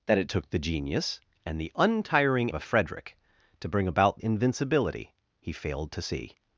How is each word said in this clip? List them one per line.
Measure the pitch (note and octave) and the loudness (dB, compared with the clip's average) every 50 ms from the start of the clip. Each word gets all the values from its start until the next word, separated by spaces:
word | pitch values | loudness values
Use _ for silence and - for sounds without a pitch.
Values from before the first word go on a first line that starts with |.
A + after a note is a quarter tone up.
| _ | _
That | - G#2+ | 4 2
it | G2 F#2 - | 2 2 0
took | - F#2+ - _ | -2 -4 -2 _
the | - F2 | -4 -2
genius | D2 E2+ D#2+ D2 C#2+ C#2 E2+ D#3 - - - - _ _ _ _ _ | 0 0 -2 -2 -2 -2 -2 -2 -2 -4 -8 -10 _ _ _ _ _
and | E2+ D#2+ D#2 | -6 -6 -4
the | E2 E2 _ | -6 -6 _
untiring | - E3+ A3 A3+ A3 G#3 - E3 D3 C#3+ C#3 C3 B2 A#2+ A#2+ - | 2 2 2 2 0 -2 0 2 2 4 4 2 2 0 0 -2
a | B2 | -6
Frederick | - - - A2+ F#2 - - - _ - _ _ _ _ _ _ _ _ _ _ | -4 2 2 2 2 2 -6 -12 _ -18 _ _ _ _ _ _ _ _ _ _
to | - E2 | -6 -2
bring | F2+ G2+ F#2+ | 0 2 0
about | F#2 D2+ G2+ G2 G2+ - | 2 4 4 4 4 4
invincibility | - - A2+ A2 G2+ A#2 C3 A#2+ - C#3+ C3 D#3 D3 A#2 E2 - A1+ A1 - _ _ _ _ _ _ | 0 -2 -2 0 2 2 0 0 0 -2 0 2 2 2 0 -2 -6 -12 -14 _ _ _ _ _ _
he | _ F2 | _ -10
failed | D#2 - - D#2+ C#2+ C#2 D#2 D#2 | -8 -6 -6 -4 -4 -4 -6 -6
to | - - | -6 -8
see. | - - - C2+ A#1 - - _ _ _ _ | -6 -4 -6 -6 -6 -12 -18 _ _ _ _